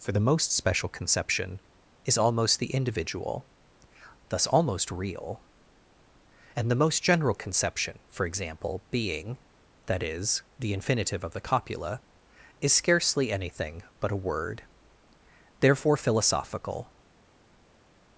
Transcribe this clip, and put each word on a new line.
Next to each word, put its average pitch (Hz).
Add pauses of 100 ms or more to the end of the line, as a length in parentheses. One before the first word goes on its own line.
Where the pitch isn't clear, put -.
For 101
the 104
most 156
special -
conception 92 (440)
is 123
almost 113
the -
individual, 117 (840)
thus -
almost 131
real; 92 (1120)
and 117
the 127
most 160
general 156
conception, -
for -
example, 85 (100)
being 107 (480)
(that 92
is, 85 (160)
the 110
infinitive 98
of 82
the 95
copula), 87 (600)
is 143
scarcely 165
anything 90 (160)
but 101
a 101
word. 85 (960)
Therefore 143
philosophical - (1200)